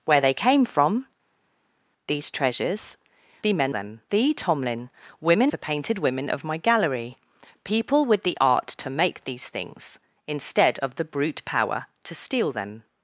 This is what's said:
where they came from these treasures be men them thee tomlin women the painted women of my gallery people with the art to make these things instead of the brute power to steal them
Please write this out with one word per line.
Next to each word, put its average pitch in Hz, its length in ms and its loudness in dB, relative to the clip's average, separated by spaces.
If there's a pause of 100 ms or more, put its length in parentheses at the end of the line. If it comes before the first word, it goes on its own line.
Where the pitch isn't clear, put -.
where 147 160 6
they 135 120 4
came 262 320 4
from 196 420 0 (1000)
these 147 220 -2
treasures 135 680 -2 (440)
be 214 100 2
men 139 200 0
them 107 400 -8
thee 247 220 2
tomlin 127 580 -2 (300)
women 196 320 4
the - 100 -2
painted 151 400 -2
women 135 300 0
of 139 160 -4
my 156 120 -4
gallery 147 600 0 (480)
people 226 400 2
with 220 180 2
the 180 180 -2
art 127 280 4
to - 220 -6
make 160 340 -2
these 127 240 -8
things - 500 -10 (280)
instead 147 520 2
of 131 160 -4
the 165 100 -4
brute 147 400 -4
power 110 420 -2 (180)
to 170 100 -10
steal 196 380 -2
them 107 320 -8 (180)